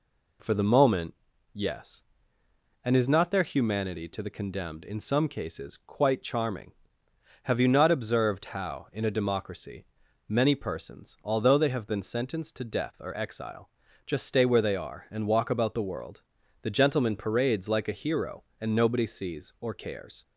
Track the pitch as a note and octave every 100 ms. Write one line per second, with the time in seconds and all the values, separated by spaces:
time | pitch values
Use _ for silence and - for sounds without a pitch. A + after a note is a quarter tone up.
0 | _ _ _ _ - G2+ G2+ B2 C3+ F#2
1 | E2 _ _ _ _ G2+ F#2+ B1 - -
2 | _ _ _ _ _ _ _ _ B2 B2+
3 | B2 D#3 E3+ G3 F3 C#3+ A#2 G2+ F#2+ E2+
4 | E2 - G2 - G2+ F#2+ E2+ D#2+ - G#2+
5 | - C#3+ D#3 - D#2+ - D2 - - -
6 | C#3 C3+ - A#2+ A2+ F2+ - _ _ _
7 | _ _ _ - - A#2+ B2+ C3+ D#3+ D#3
8 | A2 A#2 A2 F#2+ - F#2+ F2+ C#2 F2+ G#2+
9 | A2 G#2 G2+ G2 - F2+ - - _ _
10 | _ _ - G#2+ C#3 C#3 G#2+ E2 - -
11 | - - G#2 A2 A#2+ C#3+ D3 B2+ G#2 G#2
12 | G2 A#2 B2+ D#3+ - - A#2+ G#2 C#2+ _
13 | F#2 G2 A2 - - F#2 G2+ _ _ _
14 | - C#3 - C3+ B2+ A#2+ G#2+ F#2+ D2 D#2
15 | - G#2+ G#2 A2 A#2 A#2 A2+ A#2+ G2 D#2
16 | A#1+ - _ _ _ _ A2+ G#2 C#3 D3
17 | A#2+ G2+ A2 A2+ C3+ G#2+ F#2+ A2 G#2+ -
18 | D3 D#3 E2 - _ _ A2 A2 A#2 A#2+
19 | A2+ - F#2+ D#2 - _ A#2 - - C#2
20 | - - _